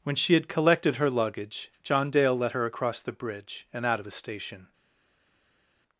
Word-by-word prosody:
When 145 0 -3
she 145 +5 +4
had 160 -1 +4
collected 165 -2 +4
her 145 +2 +2
luggage, 110 -3 -3
John 140 0 +1
Dale 140 -3 +4
led 120 -1 -1
her 120 -2 0
across 115 0 -3
the - - -7
bridge 100 -4 -10
and 120 0 -6
out 115 -2 +2
of 105 - -13
the 105 - -14
station. 95 -2 -8
125 Hz, 180 wpm, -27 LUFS, 110-145 Hz, -, she